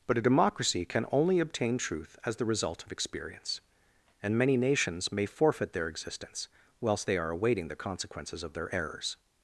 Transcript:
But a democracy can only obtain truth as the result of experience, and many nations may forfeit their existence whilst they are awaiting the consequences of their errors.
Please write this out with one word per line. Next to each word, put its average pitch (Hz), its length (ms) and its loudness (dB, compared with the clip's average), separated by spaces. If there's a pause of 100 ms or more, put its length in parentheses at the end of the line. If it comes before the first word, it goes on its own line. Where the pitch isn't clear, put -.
But 117 100 4
a 117 40 2
democracy 127 640 4
can 113 260 -2
only 170 280 4
obtain 127 380 0
truth 80 480 -6
as 113 120 -2
the 123 80 -2
result 98 380 -2
of - 80 -16
experience, - 680 -8 (600)
and 104 140 2
many 131 180 4
nations 123 560 0
may 101 140 0
forfeit 139 480 0
their 82 160 -2
existence - 580 -10 (320)
whilst 107 300 0
they 98 100 2
are 82 140 0
awaiting 92 380 0
the - 140 -10
consequences 82 600 -8
of 78 100 -8
their 82 220 -6
errors. - 420 -4 (260)